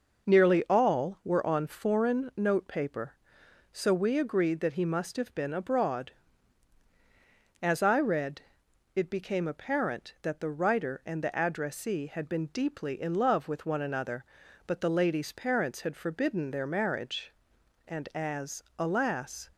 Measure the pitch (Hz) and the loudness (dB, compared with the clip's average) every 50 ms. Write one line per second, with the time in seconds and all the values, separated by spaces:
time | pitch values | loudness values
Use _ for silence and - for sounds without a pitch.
0 | _ _ _ _ _ 202 190 190 190 180 185 165 - - 190 220 254 226 165 127 | _ _ _ _ _ 6 8 8 10 8 6 4 4 4 4 6 6 4 4 2
1 | 131 175 196 _ _ 175 175 175 - 165 160 151 151 151 - - - 214 214 214 | 0 -2 -6 _ _ 0 0 2 2 2 0 0 -2 -4 -8 -4 0 0 2 2
2 | 226 240 247 254 269 247 _ - 202 202 202 190 190 - - 170 143 143 - 113 | 2 2 2 0 -2 -4 _ 0 2 2 2 2 0 -2 -4 -4 -4 -4 -4 -6
3 | 113 131 _ _ _ _ _ - - - - - _ _ _ - - 214 190 175 | -8 -8 _ _ _ _ _ -20 -20 -20 -20 -20 _ _ _ -2 0 2 2 2
4 | 196 220 254 294 302 220 - 190 175 160 165 165 - 160 135 180 180 170 165 170 | 2 2 2 0 0 0 2 2 2 2 2 0 -2 -2 0 0 0 0 0 -2
5 | 185 - - 254 240 - _ 170 143 143 151 180 185 - 262 254 220 156 127 123 | -2 -4 -6 -6 -6 -4 _ -4 -4 -2 -4 -6 -2 0 0 2 2 2 0 -2
6 | 127 - - _ _ _ _ _ _ _ _ _ _ _ _ _ _ _ _ _ | -6 -8 -16 _ _ _ _ _ _ _ _ _ _ _ _ _ _ _ _ _
7 | _ _ _ _ _ _ _ _ _ _ _ _ - 175 170 - 196 196 220 277 | _ _ _ _ _ _ _ _ _ _ _ _ 0 0 2 4 4 4 4 4
8 | 311 226 170 151 143 139 147 - - _ _ _ _ _ _ _ _ _ _ 190 | 4 2 2 2 0 -2 -8 -12 -20 _ _ _ _ _ _ _ _ _ _ -2
9 | 185 - - 185 185 - 202 185 175 156 147 - - - 277 294 247 160 123 - | -2 0 -4 -6 -4 -2 -2 0 0 -2 -4 -6 -4 -2 0 0 0 0 -2 -4
10 | _ - - _ - 160 156 _ 165 156 147 147 175 202 233 233 165 131 135 - | _ -16 -20 _ -4 -4 -4 _ -4 -6 -2 0 2 2 2 2 0 -4 -6 -6
11 | _ - 165 160 156 147 - 139 165 175 165 165 147 147 - - - 233 208 156 | _ -6 -4 -2 -2 -2 0 0 0 0 0 -2 -6 -6 -6 -8 -4 -4 -4 -4
12 | 139 151 - 170 151 147 175 165 160 151 _ 247 269 285 285 - - 143 135 - | -4 -6 -6 -8 -4 -2 -2 -2 -2 -4 _ -2 -2 -2 -2 -4 -6 -6 -6 -4
13 | - 170 170 190 240 262 226 160 - - 151 - - 160 156 147 143 139 139 131 | -4 -2 0 2 2 4 2 2 0 -4 -8 -4 -2 -4 -2 -2 -2 -2 -2 -4
14 | 131 123 120 127 - _ - - - - - - _ - 175 - - 165 165 175 | -2 -4 -6 -8 -10 _ -20 -20 -20 -20 -20 -20 _ -6 -4 -2 0 0 2 2
15 | 180 175 156 156 147 - - - - 254 254 240 175 131 - - - 165 151 - | 2 2 2 -2 -4 -6 -10 -8 -4 0 0 0 0 -2 -4 -6 -6 -6 -8 -4
16 | - 170 165 - 269 311 226 180 151 135 127 139 135 139 160 196 220 196 139 104 | -6 -6 -2 -2 -2 0 0 -2 -4 -2 -4 -4 -4 -2 -2 -2 0 0 -2 -4
17 | 117 - - - - - _ _ _ _ _ _ _ _ _ _ _ - 165 156 | -4 -6 -8 -10 -10 -12 _ _ _ _ _ _ _ _ _ _ _ -8 -8 -8
18 | 143 - - 160 156 151 147 143 139 143 - - _ _ _ - 165 165 180 226 | -8 -6 -6 -4 -4 -2 -4 -4 -6 -8 -10 -14 _ _ _ -4 -2 0 0 0
19 | 269 254 175 127 127 - - - - - _ | 0 0 -2 -4 -6 -10 -14 -16 -16 -18 _